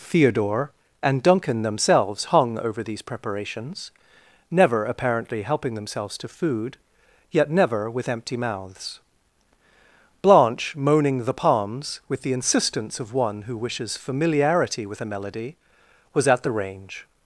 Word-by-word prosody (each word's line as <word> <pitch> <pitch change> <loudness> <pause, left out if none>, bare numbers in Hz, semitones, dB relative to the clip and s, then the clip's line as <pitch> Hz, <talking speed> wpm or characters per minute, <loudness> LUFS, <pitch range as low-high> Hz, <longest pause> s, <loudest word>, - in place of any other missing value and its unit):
Theodore 135 - +2 0.3
and 135 -1 +2
Duncan 175 -10 +4
themselves 105 -1 +2
hung 130 -10 +3
over 115 0 -4
these 110 -2 -8
preparations; 110 - -8 0.6
never 170 - +4
apparently 115 -1 -3
helping 140 -3 -3
themselves 105 -1 -7
to - - -10
food, 125 -7 -4 0.5
yet 150 -1 +2
never 120 - +2
with 125 +2 -5
empty 120 +1 -5
mouths. 100 -6 -7 1.2
Blanche, 185 - +6
moaning 140 -3 +2
"The 130 - -2
Palms" 120 +8 0
with 135 - -4
the 135 - -1
insistence 125 -2 0
of 120 -4 -10
one 110 -6 -1
who 120 +3 -8
wishes 115 -1 -5
familiarity 145 -3 +1
with 105 +1 -11
a - - -5
melody, 105 +6 -8 0.6
was - - +2
at 125 0 +5
the 140 - -2
range. 95 -3 -7
120 Hz, 130 wpm, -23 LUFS, 110-140 Hz, 1.2 s, Blanche